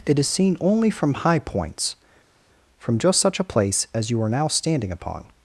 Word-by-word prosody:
It 150 -1 +2
is 145 -1 +2
seen 190 0 +2
only 215 +6 +3
from 155 -9 -1
high 160 +8 +1
points, - - -4 0.8
from 115 -2 -2
just 180 +5 +4
such 195 +1 +3
a 195 - -1
place 100 - +1
as 115 +1 -3
you 115 -1 -1
are 110 - -1
now 150 +7 0
standing 150 - -1
upon. 85 - -11
150 Hz, 200 wpm, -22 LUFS, 115-185 Hz, 0.8 s, just